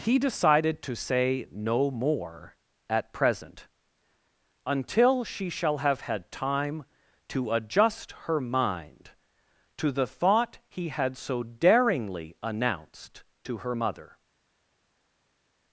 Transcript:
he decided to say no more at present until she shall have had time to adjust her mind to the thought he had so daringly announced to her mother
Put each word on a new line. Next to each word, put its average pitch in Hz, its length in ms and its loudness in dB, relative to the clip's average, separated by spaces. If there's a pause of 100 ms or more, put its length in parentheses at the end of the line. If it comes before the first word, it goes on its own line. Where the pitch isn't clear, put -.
he 240 140 2
decided 160 640 2
to 123 140 -6
say 127 560 0
no 117 400 0
more 113 640 -4 (320)
at 113 240 0
present 110 540 -2 (1000)
until 233 580 2
she - 240 -6
shall 156 300 0
have 139 240 0
had 107 300 -6
time 143 540 -2 (420)
to 127 240 -2
adjust 117 640 2 (120)
her 156 160 0
mind 104 680 -2 (680)
to 151 140 0
the 127 160 0
thought 214 500 0 (100)
he 175 220 -8
had 131 280 -2
so 123 260 -4
daringly 117 1000 2
announced 110 840 -4 (200)
to 120 140 -6
her 123 180 -4
mother 104 460 -4 (1500)